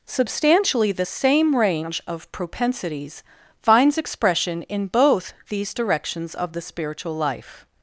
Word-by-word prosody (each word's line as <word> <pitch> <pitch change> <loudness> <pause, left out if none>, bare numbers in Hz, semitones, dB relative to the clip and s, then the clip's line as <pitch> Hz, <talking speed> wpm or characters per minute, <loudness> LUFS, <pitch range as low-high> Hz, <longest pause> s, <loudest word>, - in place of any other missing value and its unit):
Substantially 275 - +2
the 185 -1 -2
same 285 - +2
range 165 -8 0
of 165 -1 -9
propensities 175 - -5 0.4
finds 260 +7 +6
expression 180 - 0
in 200 -1 -4
both 230 -3 +3 0.2
these 205 -1 -4
directions 165 -6 -2
of 180 -2 -5
the 170 - -6
spiritual 165 -1 -7
life. 150 -5 -5
185 Hz, 125 wpm, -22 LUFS, 165-245 Hz, 0.4 s, finds